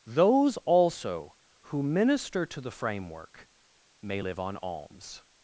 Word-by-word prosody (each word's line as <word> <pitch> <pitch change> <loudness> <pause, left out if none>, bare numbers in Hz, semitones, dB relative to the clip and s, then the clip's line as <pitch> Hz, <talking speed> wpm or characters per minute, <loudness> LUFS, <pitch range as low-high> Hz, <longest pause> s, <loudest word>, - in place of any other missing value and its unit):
Those 225 - +5
also 175 0 +2 0.3
who 145 -2 -4
minister 195 - +1
to 150 - -11
the 125 -2 -9
framework 95 -8 -8 0.5
may 100 -1 -5
live 95 -1 -6
on 95 +2 -6
alms. 90 -3 -12
140 Hz, 120 wpm, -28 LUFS, -, 0.5 s, Those